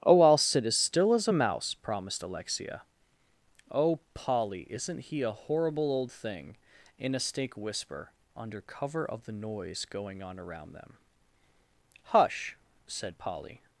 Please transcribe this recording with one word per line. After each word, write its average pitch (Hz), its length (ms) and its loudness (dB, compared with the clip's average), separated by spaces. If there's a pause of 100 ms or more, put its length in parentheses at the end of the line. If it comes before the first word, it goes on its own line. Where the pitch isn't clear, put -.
"Oh, 175 180 10
I'll 151 160 10
sit 135 280 2
as 113 120 0
still 196 360 4
as 220 140 2
a 220 60 2
mouse," 113 420 0
promised 101 480 -6
Alexia. - 600 -8 (880)
"Oh 156 300 2 (140)
Polly, 107 540 -2
isn't 156 320 -8
he 143 220 -6
a 113 100 0
horrible 151 580 0
old 131 220 0
thing!" 90 460 -10 (420)
in 131 160 -2
a 127 60 -2
stake - 360 -4
whisper 104 560 -8 (240)
under 107 240 -10
cover 147 460 -6
of 113 180 -8
the 110 80 -10
noise 104 520 -8
going 98 380 -10
on 92 160 -12
around 85 360 -12
them. - 200 -18 (1080)
"Hush," - 520 4 (300)
said - 320 -10
Polly. 78 440 -10 (180)